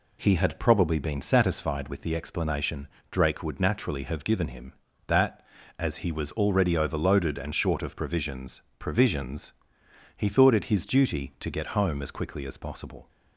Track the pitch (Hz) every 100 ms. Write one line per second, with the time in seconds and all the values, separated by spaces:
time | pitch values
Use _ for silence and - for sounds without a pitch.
0 | _ _ 107 87 90 - - 104 82 80
1 | 73 71 - 127 104 - 78 71 71 71
2 | 85 80 - 90 78 73 - 71 71 _
3 | _ 90 80 76 80 71 92 101 - 69
4 | 67 76 - 107 78 62 64 - _ _
5 | - 85 107 - _ - - - 82 -
6 | 87 78 76 - 104 95 90 82 78 76
7 | 87 101 85 71 71 - 95 82 76 -
8 | 73 82 73 65 65 - _ _ - 76
9 | 127 76 65 73 - _ _ _ _ -
10 | - _ 104 - 131 110 - 101 - 131
11 | 135 76 69 _ - 78 78 107 95 71
12 | 71 - 85 76 67 - 76 - 69 -
13 | - _ _